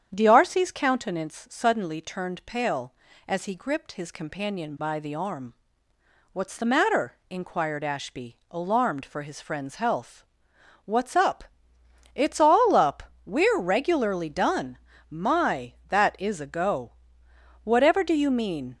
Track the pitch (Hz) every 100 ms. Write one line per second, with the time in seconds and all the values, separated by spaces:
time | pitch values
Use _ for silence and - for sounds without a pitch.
0 | _ 190 220 240 359 381 359 - 277 254
1 | 220 170 156 - - - 233 226 180 156
2 | - - 180 180 - 240 240 147 123 _
3 | _ - - 190 - 180 262 311 - -
4 | 170 - 156 180 208 196 151 147 151 156
5 | 151 147 196 156 123 _ _ _ _ _
6 | _ _ _ 185 190 - 233 277 415 320
7 | 123 _ _ 185 180 180 156 147 147 139
8 | - 143 120 _ _ 170 175 226 240 143
9 | - 151 147 143 - 151 139 - 233 156
10 | - - _ _ _ _ - _ - 226
11 | 254 349 392 - - _ _ _ _ _
12 | _ - 269 - 302 370 494 233 151 -
13 | - _ - 226 415 403 175 208 277 320
14 | 214 185 160 147 175 160 131 127 _ -
15 | _ 160 202 330 277 151 123 _ - 190
16 | 190 - 196 180 139 165 190 156 117 _
17 | _ _ _ - - - 214 240 285 370
18 | 339 311 285 247 220 160 127 127